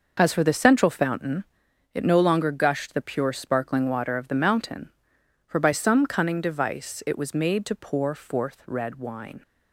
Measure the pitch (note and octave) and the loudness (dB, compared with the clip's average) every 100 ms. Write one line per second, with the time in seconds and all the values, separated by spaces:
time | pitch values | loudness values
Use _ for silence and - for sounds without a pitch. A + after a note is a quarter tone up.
0 | _ - E3+ - D#3 D3 B3+ C4 F3+ - | _ 2 2 4 2 6 6 6 4 2
1 | C3+ A2 C3+ D#3 - _ _ _ _ - | -2 0 -4 -6 -8 _ _ _ _ -2
2 | F3+ F3 F3+ E3 D#3 C#3+ D3 C#3+ - C#3+ | 2 4 4 2 0 0 0 0 -6 -8
3 | - - C3+ C3 - C3 C3+ C3 C3 B2 | -4 -2 -2 -4 -2 -2 0 -2 0 -2
4 | A#2+ B2 B2+ C3+ E3+ A3+ - - - _ | -2 -6 -4 0 2 0 -2 -12 -14 _
5 | _ _ _ _ _ E3 D3+ D3 G#3+ A#3+ | _ _ _ _ _ 2 2 2 2 4
6 | C#4 - E3+ E3+ E3+ D3 C3 - - - | 2 0 -2 -2 -4 -2 -4 -4 -12 -10
7 | - - C#3+ D#3 D#3+ G3+ G#3 G#3 - C#3+ | -6 -6 -4 -2 0 -2 -4 -8 -4 -2
8 | C#3 D3+ - C3 C3+ _ - B2+ A#2 C3 | -2 -4 -4 -4 -4 _ -8 -6 -6 -8
9 | A#2+ A2+ A2 - _ _ _ | -10 -10 -14 -16 _ _ _